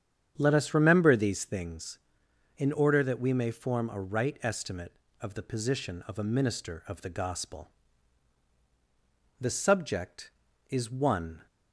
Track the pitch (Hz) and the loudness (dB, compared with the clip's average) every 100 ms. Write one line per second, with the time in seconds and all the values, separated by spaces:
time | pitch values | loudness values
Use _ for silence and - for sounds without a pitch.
0 | _ _ _ - 147 147 139 156 156 180 | _ _ _ 0 4 4 4 4 6 8
1 | 160 120 104 95 - 101 85 80 - - | 8 6 2 -2 -6 -6 -6 -10 -14 -16
2 | _ _ _ _ _ - 139 147 147 147 | _ _ _ _ _ -4 -2 2 4 4
3 | 131 120 127 127 117 - 131 120 117 104 | 2 -2 0 0 -2 -4 -4 -2 -2 -6
4 | 95 107 131 147 117 - - 90 87 _ | -4 -2 -2 -2 -6 -6 -8 -10 -10 _
5 | _ _ 107 98 - 113 110 131 - 87 | _ _ -10 -10 -8 -4 -2 -2 -4 -10
6 | - 98 104 123 131 - - 80 - 98 | -10 -6 -2 0 0 -2 -10 -12 -12 -12
7 | 98 85 92 87 - 78 71 _ _ _ | -10 -6 -6 -6 -10 -14 -16 _ _ _
8 | _ _ _ _ _ _ _ _ _ _ | _ _ _ _ _ _ _ _ _ _
9 | _ _ _ _ 123 - - 196 151 95 | _ _ _ _ -6 -2 2 2 0 -6
10 | 90 - - _ _ _ _ 135 113 131 | -6 -14 -20 _ _ _ _ -6 -4 -2
11 | 143 98 82 80 - _ _ | 0 0 -2 -12 -20 _ _